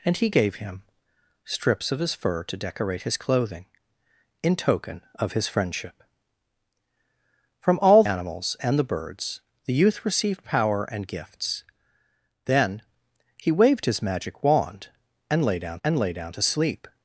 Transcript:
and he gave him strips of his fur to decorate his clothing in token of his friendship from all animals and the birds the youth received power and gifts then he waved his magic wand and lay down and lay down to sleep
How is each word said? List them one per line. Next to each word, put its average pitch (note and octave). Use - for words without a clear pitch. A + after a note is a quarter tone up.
and F3
he A3+
gave A2
him G2
strips -
of C3+
his -
fur E2+
to -
decorate F#2+
his -
clothing G#2+
in F3+
token F2+
of G2+
his A2
friendship -
from F3+
all G#3
animals F2+
and C3
the C#3
birds -
the B2+
youth F#3
received G3
power G#2+
and G2+
gifts -
then A#2
he -
waved A3
his A#2
magic F#2
wand G#2
and D#3
lay F#2+
down E2+
and D#3
lay F#2
down E2+
to G#2
sleep -